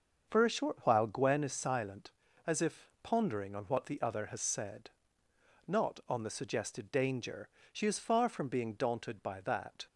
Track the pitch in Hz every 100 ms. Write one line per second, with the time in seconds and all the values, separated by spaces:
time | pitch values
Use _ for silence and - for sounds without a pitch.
0 | _ _ _ 220 233 - 294 - - 110
1 | 113 98 135 147 143 - 139 127 104 98
2 | - _ _ _ - 160 165 - - _
3 | - 233 208 104 98 101 98 127 - 147
4 | 120 107 104 127 - - 101 110 - _
5 | _ _ _ _ _ _ - 196 - -
6 | - 123 107 - - 123 104 - 101 135
7 | 131 127 120 101 - _ - - 214 196
8 | - 226 240 - 139 127 113 104 123 117
9 | - 104 107 95 110 107 - - -